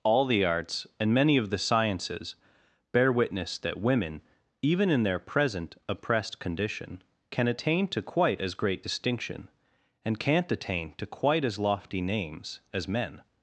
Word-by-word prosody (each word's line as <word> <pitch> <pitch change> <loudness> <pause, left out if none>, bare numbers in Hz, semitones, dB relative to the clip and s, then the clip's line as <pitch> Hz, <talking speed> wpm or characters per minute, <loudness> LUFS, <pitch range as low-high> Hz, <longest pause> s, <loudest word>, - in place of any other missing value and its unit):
All 110 +5 +5
the 115 -7 +4
arts, 85 -2 -1
and 110 +1 +3
many 140 +3 +6
of 110 -6 +1
the 105 - 0
sciences, 105 -3 0 0.6
bear 125 +2 +6
witness 100 -8 0
that - - -4
women, 100 - +1 0.4
even 180 +7 +3
in 135 -8 +4
their 95 -3 +1
present 95 - -1
oppressed - - -1
condition, 90 0 -5 0.3
can 125 -1 +1
attain 155 +11 +1
to - - -2
quite 175 -1 +1
as 95 -2 -2
great 95 -1 -2
distinction, 120 -1 -3 0.6
and 110 0 -1
can't 170 +5 +2
attain 85 -5 -3
to - - -6
quite 145 +2 +1
as 110 -5 -2
lofty 100 -2 -1
names 90 -5 -4
as - - -3
men. - - -3
110 Hz, 155 wpm, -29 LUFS, 95-130 Hz, 0.6 s, many